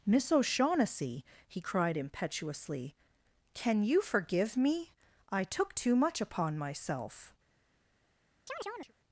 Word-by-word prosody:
"Miss 255 +8 +4
O'Shaughnessy," 250 - +3 0.2
he 190 - -8
cried 170 -3 0
impetuously, 145 -2 -6 0.6
"can 220 -3 +2
you 325 - +5
forgive 200 - 0
me? 305 +6 +1 0.4
I 195 -1 0
took 385 - -2
too 245 -1 +3
much 310 +3 +3
upon 165 -7 -2
myself. 145 -1 -6
205 Hz, 100 wpm, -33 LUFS, -, 0.6 s, you